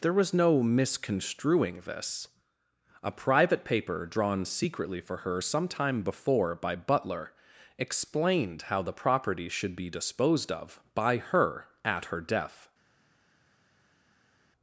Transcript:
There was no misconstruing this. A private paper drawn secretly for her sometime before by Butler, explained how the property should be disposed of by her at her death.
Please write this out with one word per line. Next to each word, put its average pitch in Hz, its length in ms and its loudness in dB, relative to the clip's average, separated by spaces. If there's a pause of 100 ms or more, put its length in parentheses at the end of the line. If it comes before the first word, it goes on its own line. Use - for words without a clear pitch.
There 170 120 2
was 196 200 2
no 170 300 6
misconstruing 117 1160 2
this. - 460 -8 (760)
A 98 80 -2
private 156 520 2
paper 87 440 -2
drawn 98 380 0
secretly - 540 -4
for 90 180 -8
her 90 260 -4
sometime 139 640 -2
before 95 520 0
by 87 180 -4
Butler, 87 640 -2 (440)
explained 151 840 -2
how 98 180 -2
the 92 120 -4
property 104 560 0
should 92 260 -4
be 90 160 -6
disposed 117 640 0
of 80 320 -10 (100)
by 117 240 2
her 113 500 0 (160)
at 92 240 -2
her 87 140 -6
death. 82 480 -4 (1900)